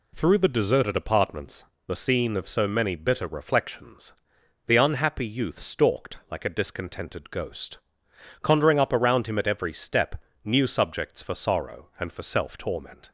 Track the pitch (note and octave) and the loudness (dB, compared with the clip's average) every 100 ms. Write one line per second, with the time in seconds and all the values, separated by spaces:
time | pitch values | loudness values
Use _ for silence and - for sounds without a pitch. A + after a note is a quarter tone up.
0 | _ - D#3+ G3 F3 B2 G2+ C3+ G#2+ G2 | _ 0 4 4 4 2 2 4 4 0
1 | - A2 F#2+ D2+ C#2+ - - _ - F2+ | 2 4 4 -2 -10 -14 -16 _ -6 -4
2 | - B2+ A#2+ G2+ - - G2+ G#2+ G#2+ E2+ | 0 2 2 -2 -2 -2 0 0 0 0
3 | D#2+ B2+ F2 D2+ - B2 - - - - | -2 -2 -4 -8 0 -2 -2 -16 -18 -18
4 | - _ _ _ _ _ - A#2 C#3+ C#3 | -20 _ _ _ _ _ 2 4 4 2
5 | D3+ - A#2 A2+ G2+ - - - C#3+ - | -2 -2 -8 -4 -6 -6 -10 2 2 2
6 | - - _ D#2+ - F2 G2 - F#2 - | -12 -18 _ -6 -4 -2 -4 -4 -8 -8
7 | E2+ F2 - F#2 D2 - - - _ _ | -10 -10 -8 -6 -6 -8 -12 -14 _ _
8 | _ _ - - - D3+ D#3 D3 C3+ A#2+ | _ _ -20 -4 2 6 6 4 4 2
9 | A#2+ B2+ A2+ G#2+ G#2 G2+ F2 - - B2 | 4 2 0 0 0 -2 -4 -6 -2 -2
10 | F2 - _ _ G#2 B2+ C3 - F#2 E2 | -2 -6 _ _ 0 2 2 0 0 -2
11 | D#2 - - F2+ - F2+ C2 A#1 - - | -8 -8 -6 -4 0 0 -2 -14 -20 -10
12 | E2+ - - - D2 - A2 E2+ C#2 C#2 | -8 -6 -2 -2 -2 -8 -6 -6 -8 -20
13 | - | -20